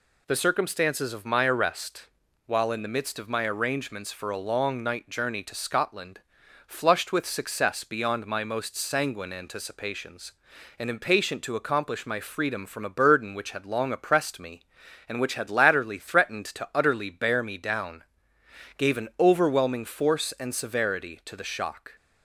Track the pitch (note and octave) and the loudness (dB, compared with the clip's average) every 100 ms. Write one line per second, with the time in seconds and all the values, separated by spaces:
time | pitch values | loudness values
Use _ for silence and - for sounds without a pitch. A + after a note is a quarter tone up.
0 | _ _ - C3+ F3 F3 F#3 - D#3+ C#3+ | _ _ -2 2 2 2 -2 2 0 2
1 | C3 A2 G#2+ A#2+ C3 B2+ F#2+ - - - | -4 -6 0 2 4 4 2 0 -12 -14
2 | - _ _ _ - A2+ A2+ A2+ G#2 B2 | -20 _ _ _ 0 0 2 -2 -2 -4
3 | C#3 - G#2+ A#2+ A2 G#2 A#2+ C#3 - G#2 | -4 -10 -4 -2 0 0 0 -2 -6 -10
4 | G2+ - G#2 G2 G2 A#2+ C3+ B2+ A#2 A#2+ | -12 -6 -4 -4 0 2 2 0 -2 -4
5 | - - A#2+ G#2+ F#2+ - - B2+ D3+ G2+ | -6 -4 -4 -4 -8 -10 0 0 0 -6
6 | F2+ F#2 _ _ - - _ - D#3 F3 | -14 -16 _ _ -20 -20 _ 2 4 6
7 | - F3+ - - - - A#2 - - A2 | 4 -2 -2 -6 -6 0 0 0 -8 -2
8 | A#2 A#2 G#2 G#2+ G#2+ A2+ - - - C#3 | 0 -2 -2 -4 -2 -4 -6 -6 -2 0
9 | C#3+ G#2+ F2+ F#2 F2+ G#2 - - G#2 G2 | 0 -2 -8 -10 -10 -10 -12 -8 -8 -8
10 | - G#2+ - _ _ - - - A#2 A#2 | -12 -16 -18 _ _ -20 -20 -8 -6 -4
11 | - F#3+ - B2+ - A2+ - D3 D3 A#2 | 2 4 4 -6 -4 -6 0 0 0 -8
12 | - G#2+ - - D3 A2+ F#2+ - G#2 F#2+ | -6 -8 -6 -4 -2 -2 -8 -10 -8 4
13 | C#3 D3+ G#2 G2 - G2 G2 A2+ C3 A2+ | 6 6 4 -8 -8 -10 -4 -2 0 -4
14 | - D3+ - - F2 E2+ _ _ - - | 2 2 2 -12 -14 -16 _ _ -20 -20
15 | - A#2+ B2+ - G2+ G#2+ C#3+ D3+ A2 G2+ | -8 0 0 0 -2 6 8 6 0 -10
16 | - F3 - G#2+ G2+ - - C#3+ D3 A#2 | 2 2 2 -4 -10 -10 -2 2 2 2
17 | G2+ F2 A2+ B2 A2 G2 G#2+ A2 F#2 E2 | -4 -2 2 2 0 -6 -4 -4 -4 -12
18 | - _ _ _ _ - - - C#3 B2 | -20 _ _ _ _ -20 -20 0 0 0
19 | A2 - F3 F3 E3 C3+ C3 B2 A2+ - | -4 4 6 8 4 4 2 0 -8 0
20 | D3 D#3 - - B2+ - A#2 A#2+ A2 F#2 | 2 2 -2 -6 -6 -6 -2 0 0 -2
21 | E2+ E2 - G2 - - F2 - - - | -6 -14 -16 -12 -8 -4 -6 -6 -20 -20
22 | _ _ | _ _